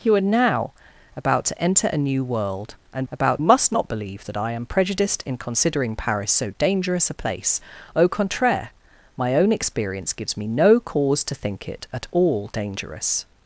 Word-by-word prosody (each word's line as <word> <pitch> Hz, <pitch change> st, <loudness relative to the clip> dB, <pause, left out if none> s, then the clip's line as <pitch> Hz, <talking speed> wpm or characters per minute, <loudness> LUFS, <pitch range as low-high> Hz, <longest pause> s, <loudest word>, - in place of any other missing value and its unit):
You 220 Hz, -3 st, +5 dB
are 200 Hz, -, +3 dB
now 225 Hz, +6 st, +2 dB, 0.4 s
about -, -, 0 dB
to -, -, -1 dB
enter 180 Hz, +3 st, +5 dB
a 155 Hz, -, -2 dB
new 135 Hz, -2 st, 0 dB
world, 105 Hz, -4 st, -5 dB, 0.2 s
and 130 Hz, 0 st, -5 dB
about -, -, 0 dB
must 230 Hz, -, +6 dB
not 230 Hz, -, 0 dB
believe 105 Hz, -3 st, -8 dB
that 105 Hz, -, -9 dB
I 110 Hz, +3 st, -3 dB
am 115 Hz, +1 st, -7 dB
prejudiced 200 Hz, +5 st, 0 dB
in 130 Hz, -3 st, -5 dB
considering 120 Hz, -1 st, 0 dB
Paris 105 Hz, -2 st, -2 dB
so 100 Hz, -, +2 dB
dangerous 180 Hz, -3 st, +1 dB
a -, -, -7 dB
place; -, -, -1 dB, 0.4 s
au 170 Hz, +2 st, +6 dB
contraire, 210 Hz, +6 st, 0 dB, 0.5 s
my 125 Hz, 0 st, -1 dB
own 185 Hz, +9 st, +5 dB
experience 95 Hz, -, -2 dB
gives -, -, -5 dB
me 105 Hz, -, -7 dB
no 200 Hz, -, +6 dB
cause 145 Hz, -10 st, 0 dB
to -, -, -4 dB
think 105 Hz, -7 st, -8 dB
it -, -, -10 dB
at -, -, -7 dB
all 160 Hz, -, +1 dB
dangerous. 105 Hz, -3 st, -3 dB
135 Hz, 180 wpm, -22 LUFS, -, 0.5 s, must